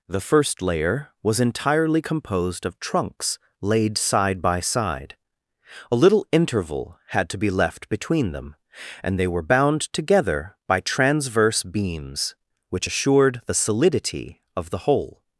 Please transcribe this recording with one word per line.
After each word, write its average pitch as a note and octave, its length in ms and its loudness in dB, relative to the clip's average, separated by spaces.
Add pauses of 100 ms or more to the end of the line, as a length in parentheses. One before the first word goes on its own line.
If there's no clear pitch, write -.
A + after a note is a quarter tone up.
The F#2+ 140 -4
first - 400 2
layer F2+ 480 0 (140)
was G#2+ 160 2
entirely D#3 600 2
composed F#2 640 -4
of F2+ 160 -6
trunks - 600 -4 (220)
laid G#2+ 360 0
side G2 440 0
by F2+ 200 0
side. E2+ 560 -4 (760)
A A#2+ 60 2
little F#3+ 360 6
interval E2 680 -2 (100)
had F#2+ 220 -2
to G2+ 60 -8
be G2 140 0
left F#2 380 0
between C3+ 440 -2
them, C#2+ 220 -12 (480)
and F#2+ 160 -2
they F#2 80 2
were F2 160 -2
bound C#3+ 400 2 (100)
together G#2 640 0 (100)
by F#2 140 2
transverse C3 840 0
beams, E2 720 -6 (340)
which F#2 200 -4
assured C3+ 600 2
the G2 80 -4
solidity A2 880 -2 (140)
of E2+ 140 -6
the - 100 -6
whole. A#2+ 420 0 (180)